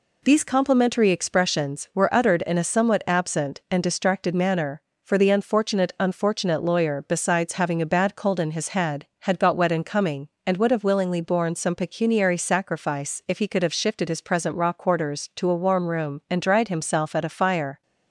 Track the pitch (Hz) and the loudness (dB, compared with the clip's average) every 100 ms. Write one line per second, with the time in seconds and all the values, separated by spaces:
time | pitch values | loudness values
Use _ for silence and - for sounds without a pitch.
0 | _ _ - 302 - 262 277 247 240 233 | _ _ 2 2 4 0 4 4 4 4
1 | 208 175 - 185 180 170 143 143 - - | 2 2 0 0 2 0 -4 -6 -6 0
2 | 196 240 240 170 - 175 170 233 226 208 | 2 4 4 2 2 -2 0 2 2 2
3 | - 180 180 170 139 - _ 180 175 - | 2 0 0 -2 -4 -6 _ 0 0 0
4 | 190 196 185 175 185 180 147 147 _ _ | 0 0 -2 0 0 0 -2 -8 _ _
5 | - 196 196 202 - 214 214 196 180 - | -2 2 4 4 2 0 0 0 -2 0
6 | 190 - 208 214 185 156 170 175 160 143 | -2 0 -2 0 -2 0 0 0 0 -2
7 | - 165 - 170 170 - 175 165 160 180 | -4 -4 0 0 -2 -2 -2 0 0 0
8 | 196 - 202 185 156 160 - 196 165 143 | 0 -2 -2 -2 -4 -4 -4 -2 -2 -4
9 | - _ - 185 185 170 170 165 - 208 | -12 _ -4 0 2 2 0 0 -2 -2
10 | 185 139 143 _ - 180 233 240 196 196 | -2 -4 -12 _ -4 0 2 2 0 0
11 | 180 175 165 175 165 170 180 175 175 - | 0 -4 -2 -2 -2 -2 -4 -4 -6 -2
12 | 226 226 190 175 - 180 - 165 165 143 | 0 2 2 0 0 -2 -2 -6 -4 -6
13 | 143 - - 180 208 190 175 - 214 - | -6 -8 -6 -4 -2 0 -2 -2 -4 -2
14 | 165 160 - 175 165 160 170 - 185 170 | -4 -4 -2 -2 -2 -2 -2 0 -2 0
15 | 151 143 - - 180 175 185 185 175 165 | -2 -6 -10 -4 -2 0 2 0 0 -2
16 | 151 143 _ 180 190 208 233 165 - 165 | -4 -8 _ -2 2 2 2 -4 -2 -2
17 | 156 160 156 - 185 180 139 139 _ _ | -2 -4 -4 -2 0 0 -4 -10 _ _
18 | _ | _